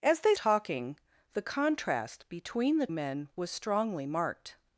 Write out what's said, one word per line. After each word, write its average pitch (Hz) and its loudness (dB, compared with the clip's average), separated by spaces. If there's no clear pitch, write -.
As 320 4
they 427 6
talking 160 0
the 208 0
contrast 233 -2
between 240 0
the 277 2
men 147 -4
was 175 -4
strongly 202 -2
marked. 151 -4